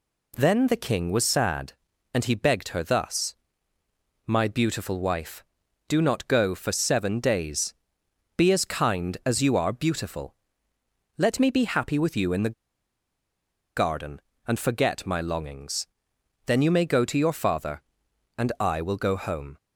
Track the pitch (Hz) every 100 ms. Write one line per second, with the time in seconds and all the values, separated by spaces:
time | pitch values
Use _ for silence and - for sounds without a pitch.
0 | _ _ _ - 147 220 262 233 - 101
1 | 87 107 - 147 107 69 69 _ _ _
2 | _ 123 123 110 147 117 - 87 82 120
3 | - - - - _ _ _ _ _ _
4 | _ _ - 113 110 120 113 - 98 92
5 | 92 85 82 - _ _ _ _ _ 151
6 | 160 113 - 127 101 90 - - - 127
7 | 98 113 127 101 78 73 - _ _ _
8 | _ _ _ - 175 190 - - 131 92
9 | 87 90 - 117 139 107 85 120 156 156
10 | 98 - 67 _ _ _ _ _ _ _
11 | _ - - - 262 254 233 151 117 147
12 | 165 107 90 92 110 110 _ _ _ _
13 | _ _ _ _ _ _ _ - 90 76
14 | 73 71 _ _ - 117 - 113 131 -
15 | 95 87 85 82 73 69 71 - - _
16 | _ _ _ _ - 123 151 175 170 139
17 | 123 143 160 - 101 80 78 76 _ _
18 | _ _ _ - 120 - 98 80 85 98
19 | 101 95 - 80 71 71 _